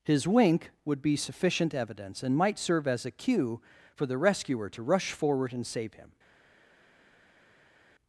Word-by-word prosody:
His 150 0 +2
wink 180 -5 +5
would 145 -2 -2
be 150 0 +2
sufficient 165 +3 0
evidence 115 -4 -7
and 130 0 +1
might 195 +7 +3
serve 165 -5 0
as 125 -1 -1
a 125 - -6
cue 120 - -1 0.3
for 150 - -2
the 130 -2 -3
rescuer 135 - +1
to 115 - -13
rush 180 +8 +1
forward 135 -4 0
and 120 -2 -6
save 110 -3 -6
him. - - -23
140 Hz, 155 wpm, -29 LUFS, 125-170 Hz, 0.3 s, wink